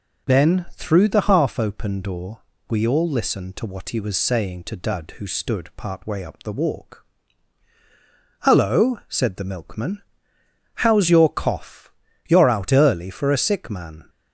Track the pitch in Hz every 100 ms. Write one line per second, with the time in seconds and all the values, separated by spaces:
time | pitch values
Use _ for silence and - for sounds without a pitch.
0 | _ _ - 131 151 185 170 - - 165
1 | 208 208 - 190 139 - 110 - 107 98
2 | 98 90 90 110 _ _ _ 110 113 143
3 | 170 135 - 101 92 - 104 92 - 113
4 | 104 98 - 120 98 90 - 98 110 92
5 | 78 - 98 - - 104 82 - 107 95
6 | - 101 85 - 110 107 160 - - -
7 | _ _ _ _ _ _ _ _ _ _
8 | _ _ _ _ - 185 101 127 254 233
9 | _ - 120 92 95 92 - - 123 202
10 | _ _ _ _ _ _ _ - 226 214
11 | 170 170 160 - - 95 - - _ _
12 | _ _ _ 175 139 107 98 131 147 87
13 | 92 - 139 143 - 202 - 95 82 80
14 | - _ _